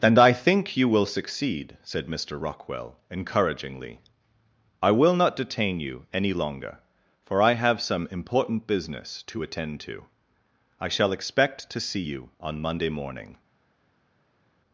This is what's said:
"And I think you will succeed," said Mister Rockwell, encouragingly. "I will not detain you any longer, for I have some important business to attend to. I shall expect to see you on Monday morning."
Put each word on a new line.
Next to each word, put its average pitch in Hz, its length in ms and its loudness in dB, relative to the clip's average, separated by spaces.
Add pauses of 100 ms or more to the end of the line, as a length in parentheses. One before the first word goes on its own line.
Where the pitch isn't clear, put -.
"And 113 140 8
I 123 160 10
think 185 420 2
you 127 140 2
will 107 160 4
succeed," - 760 -6
said 78 260 -6
Mister 76 300 -8
Rockwell, 67 600 -10 (100)
encouragingly. 69 880 -4 (800)
"I 98 100 4
will 151 220 6
not 175 220 4
detain 101 460 -2
you 65 320 -8
any 95 180 0
longer, 71 480 -4 (460)
for 98 160 2
I 117 120 6
have 117 280 0
some 87 280 -2
important 113 560 -2
business 82 580 -4
to - 180 -10
attend 78 400 -8
to. - 240 -14 (720)
I 90 80 -6
shall 101 240 0
expect - 580 -2
to 113 120 -8
see 98 220 -6
you 69 280 -8 (100)
on 78 220 -8
Monday 82 280 -2
morning." 67 480 -10 (1400)